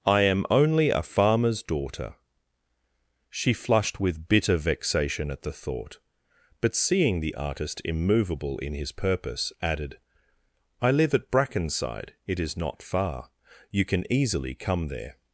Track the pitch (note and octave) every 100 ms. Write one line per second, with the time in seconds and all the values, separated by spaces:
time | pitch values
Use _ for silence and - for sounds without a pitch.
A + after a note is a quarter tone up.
0 | - G2+ G2+ F#2+ - B2 D#3 D#3 D#3 -
1 | - - G2+ A2+ A#2 A2 - D#2 C#2 -
2 | A1 - _ _ _ _ _ _ _ _
3 | _ _ _ - - A2 - A2 G2+ -
4 | G2 D#2+ D#2+ G#2+ - F2 D#2 D2 - E2
5 | D2 - D2 C2+ D2 - - B1+ G1+ -
6 | _ _ _ _ _ _ A#2 - - F#3+
7 | D3 F2 D#2 - C#2+ C2+ D2+ - - D#2+
8 | F2+ A2 F#2 D2 C#2+ C2+ C#2+ C#2+ C#2+ -
9 | F#2+ F#2 C2+ B1 - - E2 D2+ C#2+ -
10 | _ _ _ _ _ _ _ _ B2 C#3
11 | D#3 C3+ - B2+ C#3 - D#2+ - B1 A1
12 | - _ - F2 D#2+ - D2+ - - F#2
13 | F#2+ B1+ - _ _ - _ G2 F#2+ F#2
14 | - C3+ C3 F2 C2 C2 - F2+ D#2 B1+
15 | - - _